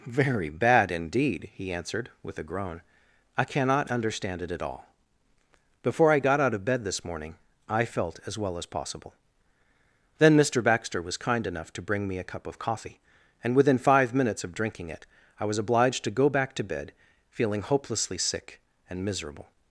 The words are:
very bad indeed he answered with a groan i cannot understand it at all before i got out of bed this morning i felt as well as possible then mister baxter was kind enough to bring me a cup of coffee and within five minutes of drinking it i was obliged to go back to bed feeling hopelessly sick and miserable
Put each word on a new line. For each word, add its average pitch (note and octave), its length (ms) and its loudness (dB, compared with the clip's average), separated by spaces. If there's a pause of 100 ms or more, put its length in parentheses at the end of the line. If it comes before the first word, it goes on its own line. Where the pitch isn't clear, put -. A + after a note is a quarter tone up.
very B2 440 0
bad G#2 400 4
indeed F2+ 640 -2
he F#2+ 180 -8
answered F#2+ 380 -6 (140)
with E2 160 -10
a D#2+ 40 -8
groan E2+ 380 -8 (560)
i B2+ 80 2
cannot C3+ 460 0
understand G#2+ 500 -4
it F2 80 -6
at E2+ 120 -6
all C2+ 340 -10 (880)
before D#3 280 4
i D3 80 4
got C#3 200 2
out B2+ 160 2
of G2 100 -8
bed B2 180 0
this F#2 220 -4
morning E2 300 -10 (340)
i A2+ 160 2
felt G2+ 400 -4
as G2+ 100 -8
well G2 220 -4
as E2+ 80 -8
possible - 500 -10 (1000)
then D#3 180 10
mister C#3+ 280 4
baxter A2 400 2
was F2+ 140 -8
kind A#2 280 -2
enough E2+ 280 -6
to G2 100 -10
bring G2+ 240 -2
me F#2+ 100 -4
a F2+ 120 -8
cup - 180 -12
of E2 100 -10
coffee - 420 -6 (440)
and A#2+ 120 0
within C3+ 220 6
five C3+ 340 4
minutes B2 320 0
of F2 120 -12
drinking G#2+ 340 -6
it - 160 -14 (340)
i G#2 60 -4
was G#2+ 140 0
obliged A#2+ 460 2
to A#2 60 -2
go C3 200 4
back C3+ 240 -2
to B2+ 80 -4
bed C#2+ 300 -6 (360)
feeling G#2 320 -2
hopelessly A2+ 560 -2
sick - 420 -6 (300)
and F#2 160 -4
miserable E2+ 460 -8 (180)